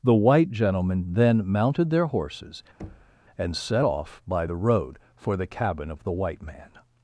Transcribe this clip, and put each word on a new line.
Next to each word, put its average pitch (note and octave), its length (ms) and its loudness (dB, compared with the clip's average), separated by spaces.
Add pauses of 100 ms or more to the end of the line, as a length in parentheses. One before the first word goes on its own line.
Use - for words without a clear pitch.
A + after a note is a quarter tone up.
The A#2+ 120 6
white C3+ 340 6
gentlemen F#2 640 0
then A2+ 320 4
mounted B2+ 460 0
their E3 160 0
horses, - 560 -8 (720)
and F2 180 -4
set B2 320 0
off D2+ 460 -2
by E2+ 180 -2
the E2+ 120 -4
road F2+ 420 0 (160)
for - 220 -4
the F#2 100 -4
cabin D#2+ 460 -4
of D#2 100 -12
the - 80 -6
white F2 320 -4
man. - 280 -16 (340)